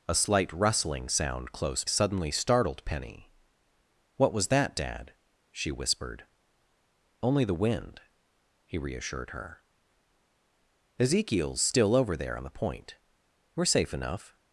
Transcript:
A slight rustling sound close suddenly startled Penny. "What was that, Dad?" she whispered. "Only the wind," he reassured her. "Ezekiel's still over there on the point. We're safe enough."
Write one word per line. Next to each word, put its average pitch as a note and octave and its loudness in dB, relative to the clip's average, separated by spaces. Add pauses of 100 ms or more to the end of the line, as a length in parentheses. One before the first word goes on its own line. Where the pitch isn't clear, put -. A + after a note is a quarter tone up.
A E2+ 0
slight G2 4
rustling D#2+ 0
sound B1+ -2
close C#2 -4
suddenly F#2+ 0
startled A2 0
Penny. - -8 (840)
"What C3+ 4
was G2+ 0
that, C#3 2
Dad?" A#1+ -6 (380)
she - -6
whispered. B1+ -4 (1000)
"Only C3 4
the F#2+ 0
wind," G2+ -2 (640)
he F2+ -6
reassured B1+ -6
her. F#2+ -12 (1400)
"Ezekiel's B2 2
still A2 4
over A2 2
there B1+ -4
on B1 -8
the C#2 -10
point. - -6 (580)
We're F3 -2
safe A2 2
enough." C2+ -6 (180)